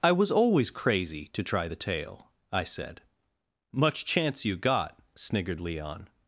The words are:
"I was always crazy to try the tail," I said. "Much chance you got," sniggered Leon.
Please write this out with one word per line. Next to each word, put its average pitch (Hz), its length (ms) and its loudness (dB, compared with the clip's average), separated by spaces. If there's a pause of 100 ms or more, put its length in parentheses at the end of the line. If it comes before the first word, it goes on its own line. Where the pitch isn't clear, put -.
"I 170 80 6
was 185 200 4
always 208 380 4
crazy 82 580 0
to - 160 -4
try 87 240 -2
the 80 100 -6
tail," - 560 -6 (220)
I 92 100 0
said. - 380 -8 (680)
"Much 147 340 0
chance 156 400 0
you 95 120 0
got," 107 440 0 (140)
sniggered 90 460 -2
Leon. 82 480 -8 (180)